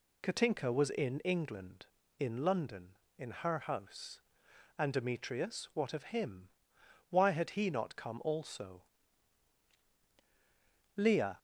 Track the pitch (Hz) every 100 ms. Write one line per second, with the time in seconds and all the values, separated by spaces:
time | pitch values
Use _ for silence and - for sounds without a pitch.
0 | _ _ - 180 233 - 131 123 139 -
1 | 135 135 - 180 151 101 92 92 - _
2 | _ _ 131 117 160 190 135 98 90 -
3 | _ - 123 - 170 160 - 123 98 -
4 | - - _ _ _ - - - 147 135
5 | 120 120 - 123 185 - - 156 131 151
6 | - 233 165 92 92 _ _ _ - -
7 | _ 175 196 156 170 202 208 131 110 -
8 | 120 117 156 156 - - 98 90 _ _
9 | _ _ _ _ _ _ _ _ _ _
10 | _ _ _ _ _ _ _ _ _ -
11 | 214 196 101 -